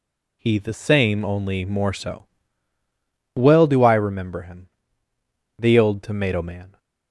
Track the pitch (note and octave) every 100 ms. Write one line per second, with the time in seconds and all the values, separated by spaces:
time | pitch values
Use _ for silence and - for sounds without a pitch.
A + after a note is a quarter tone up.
0 | _ _ _ _ A#2 G#2 G#2+ G#2+ - D3+
1 | A2+ G#2 G#2 G2+ G2 F#2+ F#2 G2+ G2+ G2
2 | - F2 _ _ _ _ _ _ _ _
3 | _ _ _ - B2+ D#3+ D#3+ C3+ B2 A2
4 | G#2 G2 F#2 F2 F2 F2+ F#2 _ _ _
5 | _ _ _ _ _ _ A#2 A#2 G#2+ G2+
6 | - G#2 G2 F2 E2+ F2 F#2 _ _ _
7 | _